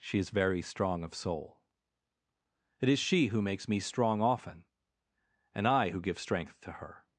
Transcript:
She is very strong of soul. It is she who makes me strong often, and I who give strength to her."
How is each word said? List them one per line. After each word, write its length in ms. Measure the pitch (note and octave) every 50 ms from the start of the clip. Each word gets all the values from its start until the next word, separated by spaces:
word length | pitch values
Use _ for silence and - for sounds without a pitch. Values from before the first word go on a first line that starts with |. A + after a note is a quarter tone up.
| -
She 140 | - -
is 140 | G#2 F#2 -
very 320 | - G2+ F#2+ F#2+ F#2 F2+ E2
strong 400 | - - - G2+ F#2+ F2+ E2+ E2
of 100 | E2 -
soul. 480 | - - F#2+ E2+ D2+ C2+ - - _ _ _ _ _ _ _ _ _ _ _ _ _ _ _ _ _ _ _ _ _ _ _ _ _
It 100 | - B2+
is 80 | C#3+
she 300 | C3+ - - F#3+ F3+ D3
who 120 | G#2 G#2 A2
makes 280 | G2+ G2 G2 G2 -
me 120 | - G#2 G2+
strong 400 | G2 - - - A#2+ A2+ A2 G#2
often, 460 | G#2+ A#2+ B2+ - - - F#2 E2+ - _ _ _ _ _ _ _ _ _ _ _ _ _ _ _ _ _ _
and 140 | - G2+
I 240 | A#2 C3+ C3 A2 F2+
who 100 | D#2+ F#2
give 180 | F2 F#2+ E2+
strength 440 | - - - G#2+ F2 D#2+ C#2+ - _
to 100 | - F2+
her." 340 | E2+ - - D2+ F2 - _ _ _